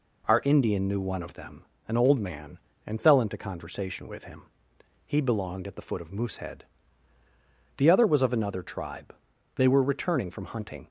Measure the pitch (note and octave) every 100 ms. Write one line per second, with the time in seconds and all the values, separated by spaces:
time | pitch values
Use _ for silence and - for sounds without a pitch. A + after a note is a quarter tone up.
0 | _ _ - A2+ C#3 D3 A#2 G2+ G2 G2+
1 | F#2+ F#2 E2+ - D2+ D#2 _ _ - A#2
2 | B2 C#3 F#2+ D2+ D2 D#2+ _ _ - G#2+
3 | E3 C#3 A2 G2+ G#2+ F2 F2 - F#2+ -
4 | - G#2 - D#2+ - _ _ _ _ _
5 | _ D3 B2+ G#2+ F#2 F#2 F#2 G2 - F#2+
6 | E2 F#2+ A#2 - D2+ D2 - _ _ _
7 | _ _ _ _ _ _ _ - C#3+ G3
8 | A3 D3 B2+ A#2 G#2 G2 F2 - D2 C#2
9 | - - _ _ _ - C3 C#3 C3+ C#3
10 | - D#3+ F#2 - E2+ A2+ G#2 D2 -